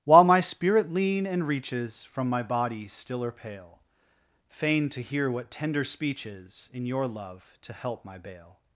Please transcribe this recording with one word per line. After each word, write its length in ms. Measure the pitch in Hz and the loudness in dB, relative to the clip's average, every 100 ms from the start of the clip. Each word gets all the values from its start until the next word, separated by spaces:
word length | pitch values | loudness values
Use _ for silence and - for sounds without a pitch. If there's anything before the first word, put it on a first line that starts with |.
While 200 | - 160 | 12 10
my 160 | 180 185 | 10 6
spirit 520 | 175 - 175 214 175 | 4 -2 2 2 2
lean 360 | 175 190 196 196 | 0 0 0 -2
and 200 | 180 151 | -2 0
reaches 560 | 139 - 123 117 - | -2 -4 -4 -4 -8
From 220 | - - 127 | -10 -4 -2
my 120 | 123 | -2
body 460 | 110 120 120 110 104 | 0 -2 -2 -4 -12
still 360 | - - 127 | -14 -8 -6
or 80 | 120 | -6
pale, 500 | 113 113 101 87 - _ _ _ _ _ _ _ | -8 -14 -14 -18 -20 _ _ _ _ _ _ _
Fain 420 | - 151 156 147 | -4 0 0 -2
to 120 | 127 | -6
hear 280 | 113 143 139 | -6 -4 -2
what 220 | 123 120 | -4 -8
tender 320 | - 156 147 | -8 -4 -2
speech 420 | 131 - 147 135 | -4 -6 -6 -6
is 440 | 110 98 92 - - | -10 -14 -18 -20 -14
In 120 | 127 | -8
your 220 | 123 131 131 | -6 -4 -4
love 500 | 107 98 92 - _ | -6 -12 -16 -20 _
to 120 | - | -18
help 300 | - 127 113 | -10 -8 -8
my 140 | 101 92 | -12 -16
bale. 440 | 87 90 85 90 _ | -16 -18 -20 -20 _